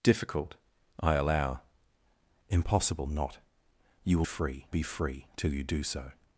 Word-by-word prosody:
"Difficult, - - +3 0.4
I 80 -1 +4
allow. 70 -2 +2 0.9
Impossible, 85 -5 +3
not. 75 -2 -3 0.6
You 90 -2 +5
will 80 0 +2
free 70 -5 -3
be 80 - 0
free 70 -5 -4
till 75 - +1
you 70 0 -2
do 75 +2 -1
so." - - -4
75 Hz, 130 wpm, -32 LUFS, 70-80 Hz, 0.9 s, You